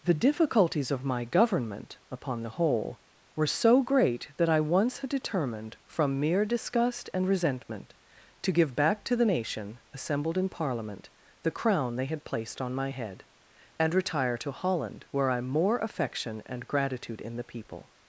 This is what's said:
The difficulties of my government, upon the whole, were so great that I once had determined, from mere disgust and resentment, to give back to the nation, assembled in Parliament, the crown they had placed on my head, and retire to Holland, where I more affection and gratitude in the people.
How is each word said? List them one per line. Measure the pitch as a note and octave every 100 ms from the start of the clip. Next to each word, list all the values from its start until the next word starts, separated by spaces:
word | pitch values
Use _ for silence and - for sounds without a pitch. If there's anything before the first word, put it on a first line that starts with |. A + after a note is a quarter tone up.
The | -
difficulties | D#3 B3+ D4 D#4+ A#3 E3+ D#3 C3+
of | C3
my | C3+ B2
government, | A#2+ E3+ A3+ F3 A2+ G#2 - - _
upon | C3 - A#2
the | A2+ C3
whole, | E3 A#2 - A2+ _ _ _
were | -
so | D3+ - A3+ B3+
great | B3 C4+ D#3+ A#2+ - -
that | E3
I | D#3+
once | D3+ F3 A#3 -
had | C4
determined, | C#4 - G3 C3+ A2 A2 -
from | _ - C#3+ C#3
mere | D3+ F#3
disgust | G#3 A#3 - A#3+ A#3+ - -
and | F#3 F#3
resentment, | F#3+ E3+ B2+ - G#2+ - - _ - - _
to | -
give | E3 D#3
back | B2 D3+ G#3+
to | -
the | A#3+ A3+
nation, | C#3+ A2+ - G2+ A#2+ _
assembled | C#3 - D3 D3+ E3+
in | F#3
Parliament, | - D3+ A#2+ G#2+ G2+ - _ - _
the | E3
crown | - A#3 F3+ B2 A#2+
they | C3+
had | D#3
placed | - A#2+ A2+ -
on | B2+
my | C3 C3+
head, | B2 A2 G2 - _ _ _ - -
and | D#3+
retire | F3+ - D#3 B2+ A#2+
to | D3
Holland, | C3+ F#3 F3+ A2 - -
where | C#3 C3
I | B2
more | B2+ D3 F#3+ A#3
affection | - - C3+ - A#2+ A2 -
and | B2 -
gratitude | C#3+ C#3 B2+ - A2+
in | A2 A#2
the |
people. | - A#2+ - F2 - _